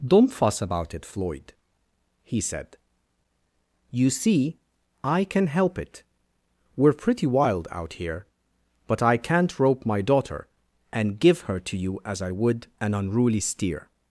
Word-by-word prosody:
"Don't 210 - +8
fuss 105 - +1
about 85 -2 -4
it, - - -12
Floyd," 90 -8 -8 0.7
he - - -3
said. - - -6 1.1
"You 130 +2 +3
see 145 - +1 0.5
I 160 +8 +2
can 195 0 +1
help 180 +3 +1
it. - - -11 0.7
We're 145 +3 +6
pretty 235 - 0
wild 125 - +2
out 85 -2 -9
here, 85 +1 -8 0.6
but 110 +1 0
I 120 0 +5
can't 170 +9 +1
rope 135 -1 +3
my 105 -3 0
daughter 135 +6 0 0.4
and 105 -2 -2
give 175 0 +6
her 95 - -5
to 90 +2 -6
you 95 +1 -5
as 100 -2 -6
I 90 -1 -5
would 115 +4 -1
an 105 -2 -1
unruly 110 +3 +1
steer." 95 - -3
120 Hz, 150 wpm, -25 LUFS, 95-150 Hz, 1.1 s, Don't